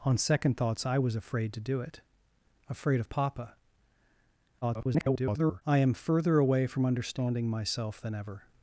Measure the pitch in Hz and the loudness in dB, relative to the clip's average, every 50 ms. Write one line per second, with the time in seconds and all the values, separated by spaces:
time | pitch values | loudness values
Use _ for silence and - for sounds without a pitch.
0 | - 135 127 110 - - 156 139 - 147 120 - 127 113 113 - - 131 127 139 | 2 2 2 2 2 0 0 2 2 0 2 2 0 -2 -2 -2 -4 -2 0 0
1 | 131 123 110 113 - - - 113 110 110 - 110 107 127 135 131 120 160 - - | 0 0 -2 -4 -6 -4 -4 -4 -4 -4 -6 -8 -6 -4 -4 -4 -6 -8 -14 -20
2 | _ _ _ _ _ _ _ _ _ _ _ _ _ - 131 - - 151 135 123 | _ _ _ _ _ _ _ _ _ _ _ _ _ -12 -12 -4 0 0 2 2
3 | 110 - - 147 139 139 - - 117 - - _ _ _ _ _ _ _ _ _ | 0 -2 -2 0 0 0 -2 -6 -12 -12 -14 _ _ _ _ _ _ _ _ _
4 | _ _ _ _ _ _ _ _ _ _ _ _ 123 120 117 110 - 131 123 165 | _ _ _ _ _ _ _ _ _ _ _ _ -2 -2 -2 -2 -2 0 0 2
5 | - 139 135 127 127 127 104 151 160 156 - - _ 151 147 139 135 131 117 - | 2 2 0 2 0 0 2 2 2 0 0 -2 _ 2 4 4 4 4 2 0
6 | - - 160 165 156 175 160 151 139 131 135 131 131 123 - 135 127 127 123 123 | 0 0 0 2 4 4 4 4 4 4 4 2 0 0 0 0 0 0 0 -2
7 | 120 - - 131 127 123 120 120 117 117 110 110 107 - - 120 113 107 104 - | -2 -6 -4 -2 -2 -2 0 0 -2 -2 -2 -2 -4 -4 -4 -4 -6 -6 -8 -8
8 | - 113 110 104 101 107 98 95 - _ _ _ | -8 -8 -6 -6 -8 -10 -12 -14 -16 _ _ _